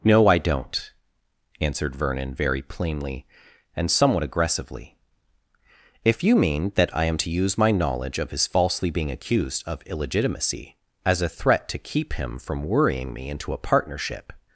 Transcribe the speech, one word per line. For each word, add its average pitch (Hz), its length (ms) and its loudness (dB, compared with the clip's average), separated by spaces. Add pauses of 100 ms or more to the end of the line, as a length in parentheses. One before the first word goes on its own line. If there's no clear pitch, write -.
"No, 110 240 8
I 90 120 6
don't," 76 520 -4 (680)
answered 73 360 -2
Vernon 67 380 -2
very 67 280 -2
plainly 71 640 -6 (500)
and 85 160 -2
somewhat 113 320 4
aggressively; 73 720 -4 (1040)
"if - 200 2
you 226 120 4
mean 87 400 2
that 87 200 2
I 80 100 2
am 82 120 0
to - 120 -4
use 90 280 0
my 110 140 4
knowledge 67 460 -2
of 76 140 -4
his - 160 -2
falsely 90 420 0
being 78 220 -2
accused 67 560 -2
of 82 160 -6
illegitimacy 76 920 -4 (280)
as 92 160 2
a 85 80 0
threat - 400 2
to - 80 -6
keep - 360 -4
him 62 260 -4
from 71 240 -4
worrying 78 500 0
me 65 160 -8
into 71 240 -6
a 69 40 -4
partnership." - 760 -2 (220)